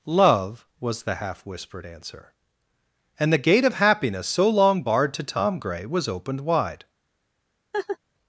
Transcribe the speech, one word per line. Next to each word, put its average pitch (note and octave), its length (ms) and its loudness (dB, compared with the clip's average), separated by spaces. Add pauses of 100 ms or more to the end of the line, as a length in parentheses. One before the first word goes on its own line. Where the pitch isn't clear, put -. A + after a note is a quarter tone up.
"Love," B2+ 600 4 (140)
was A#2+ 240 -4
the G2 180 -4
half G2 240 -8
whispered F#2 400 -12
answer. - 480 -16 (880)
And D3+ 160 2
the D#3 40 2
gate F3 260 4
of C4 100 2
happiness, E3 540 0
so F#3+ 200 2
long G3 360 4
barred B2 320 0
to D#3+ 100 -8
Tom F#3+ 340 -2
Gray, F#2 280 -6
was D#3+ 200 -4
opened A2 360 -6
wide. C#3 420 -2 (1400)